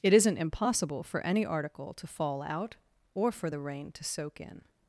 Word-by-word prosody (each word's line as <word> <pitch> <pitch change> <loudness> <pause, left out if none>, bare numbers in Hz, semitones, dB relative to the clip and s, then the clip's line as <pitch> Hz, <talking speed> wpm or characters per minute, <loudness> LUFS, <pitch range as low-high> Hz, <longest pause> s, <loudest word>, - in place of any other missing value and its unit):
It 195 0 +7
isn't 215 -2 +10
impossible 165 - +1
for - - -3
any 205 +5 +3
article 150 -4 -4
to 170 - -11
fall 145 -4 -2
out 210 +9 -4 0.4
or 225 +5 +3
for 175 -6 -4
the 150 -2 -4
rain 145 0 -7
to 155 - -14
soak 150 -1 -4
in. - - -14
160 Hz, 195 wpm, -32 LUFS, 145-205 Hz, 0.4 s, isn't